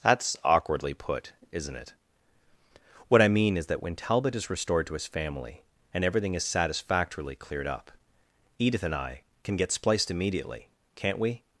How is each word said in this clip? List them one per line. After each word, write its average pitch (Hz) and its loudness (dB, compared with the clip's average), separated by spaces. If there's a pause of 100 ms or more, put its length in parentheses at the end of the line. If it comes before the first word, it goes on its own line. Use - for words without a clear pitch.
That's - 4
awkwardly 73 2
put, - -6 (180)
isn't 73 -8
it? - -14 (1120)
What 117 8
I 107 8
mean 104 4
is 82 -4
that - -4
when 85 -6
Talbot 131 0
is 107 -6
restored 85 0
to 82 -8
his 76 -6
family 71 -8 (300)
and 90 0
everything 95 0
is 87 -4
satisfactorily 82 -2
cleared 71 -8
up, 67 -8 (680)
Edith 120 0
and 80 -2
I 65 -8 (220)
can 101 -4
get 90 0
spliced - 0
immediately, 87 -4 (260)
can't 98 -2
we?" 117 -2 (160)